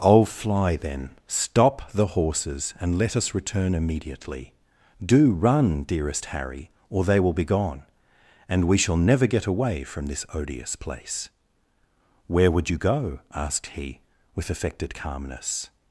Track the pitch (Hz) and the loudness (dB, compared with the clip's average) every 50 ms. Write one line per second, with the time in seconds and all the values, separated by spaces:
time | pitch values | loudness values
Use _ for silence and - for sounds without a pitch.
0 | 95 95 104 113 110 - - - - 107 101 98 98 90 82 76 - 76 69 67 | 8 10 8 8 8 4 -2 -6 -4 0 0 2 2 2 0 -2 -4 -6 -6 -8
1 | 67 65 - _ _ - - - - - _ 117 117 139 - - - - - 101 | -10 -12 -14 _ _ -8 -6 -6 -6 0 _ 6 6 6 4 0 -16 -6 0 0
2 | 107 95 - 92 82 80 78 - - 76 71 69 69 - - - 90 87 87 87 | 0 0 2 0 0 0 -2 -4 -6 -6 -8 -8 -8 -10 -8 -4 -2 -2 0 0
3 | 110 110 - 123 - - - 98 - - - 101 95 92 92 80 80 82 80 78 | 0 0 -2 -4 -4 -2 -4 -6 -6 -4 -2 -2 0 0 0 0 -2 -2 -4 -4
4 | - 78 67 - - - 69 65 65 - _ _ _ _ _ _ _ _ _ _ | -6 -10 -14 -12 -12 -12 -12 -12 -12 -16 _ _ _ _ _ _ _ _ _ _
5 | - 87 117 143 151 131 98 80 90 117 135 151 139 98 78 73 67 - 90 80 | 0 4 6 6 6 6 4 2 2 2 4 4 2 2 2 -2 -2 -4 -4 -2
6 | 73 73 71 - - - - 73 65 65 65 69 80 _ _ _ _ _ 110 95 | -2 -4 -4 -6 -8 -8 -8 -8 -8 -8 -12 -14 -16 _ _ _ _ _ -2 0
7 | 92 95 101 101 90 92 82 90 85 - 101 98 101 87 69 67 - _ _ _ | 2 4 4 4 4 4 2 0 0 0 0 0 0 -4 -6 -10 -16 _ _ _
8 | _ _ _ _ _ _ _ _ _ - 90 92 87 85 98 101 - - 85 85 | _ _ _ _ _ _ _ _ _ -2 0 2 4 4 4 2 2 2 2 2
9 | 85 101 135 127 127 110 123 110 - 101 92 98 131 123 92 71 67 - - - | 4 4 4 4 4 2 2 0 0 -2 -2 -2 -2 -4 -4 -6 -8 -10 -10 -8
10 | 71 71 69 - - - - 78 73 69 67 60 58 - - - - 71 65 62 | -8 -6 -8 -8 -10 -8 -8 -8 -6 -6 -10 -10 -10 -12 -12 -10 -10 -12 -12 -12
11 | - - - - - - _ _ _ _ _ _ _ _ _ _ _ _ _ _ | -10 -10 -10 -10 -10 -12 _ _ _ _ _ _ _ _ _ _ _ _ _ _
12 | _ _ _ _ _ - 85 87 92 90 82 87 82 - 85 80 - 92 123 151 | _ _ _ _ _ -2 2 4 4 6 4 2 0 -2 -4 -2 0 0 0 0
13 | 135 90 71 - _ _ - 73 73 73 - - - - - 78 71 67 65 _ | -2 -6 -8 -10 _ _ -8 -6 -6 -4 -6 -8 -8 -10 -12 -10 -10 -10 -12 _
14 | _ _ _ _ _ _ _ - - - 90 - - 85 - - 82 - - - | _ _ _ _ _ _ _ -8 -6 -6 -6 -4 -4 -6 -4 -6 -8 -8 -8 -10
15 | - 78 69 67 69 67 64 - - - - - - - _ _ _ _ | -8 -8 -8 -8 -8 -10 -12 -10 -10 -8 -8 -8 -10 -14 _ _ _ _